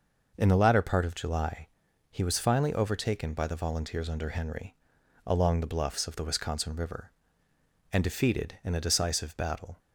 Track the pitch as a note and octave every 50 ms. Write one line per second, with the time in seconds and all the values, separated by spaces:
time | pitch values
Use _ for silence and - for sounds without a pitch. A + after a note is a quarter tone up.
0 | _ _ _ _ _ _ _ - G#2+ G2 F#2 F#2+ G#2 A2+ A#2+ G#2+ - - - F#2
1 | E2+ E2+ E2 - - E2 E2 D#2+ D#2 D#2 D#2 - D#2 _ _ _ _ _ _ _
2 | _ _ - - F#2+ F2+ - - - A#2+ A#2 C3+ C#3+ D3+ - - G#2+ G2 G#2+ -
3 | - A2+ G#2+ - - D#2+ D2+ D#2+ D#2 D#2+ E2 D#2+ F2 E2 D#2+ D#2+ D#2 - - E2
4 | D#2+ E2 D#2+ D#2 D#2+ D#2 - E2+ E2 D#2 D#2 - - G2 _ _ _ _ _ _
5 | _ _ _ _ _ - F2+ F2 F2 F2 E2+ E2+ E2 D#2 E2 E2 D2+ C#2+ - -
6 | - - - - D#2+ D#2 - - - - D2+ D2+ - D#2+ D#2 E2 E2+ E2+ - -
7 | - - _ _ _ _ _ _ _ _ _ _ _ _ _ _ _ _ - F#2+
8 | E2+ F2 - - C3+ B2+ G#2+ - - - - - - F2+ F2+ E2 D#2 - - -
9 | F2 E2+ E2+ - D#2+ D2+ - - - D#2+ D2+ - - - E2+ _ _ _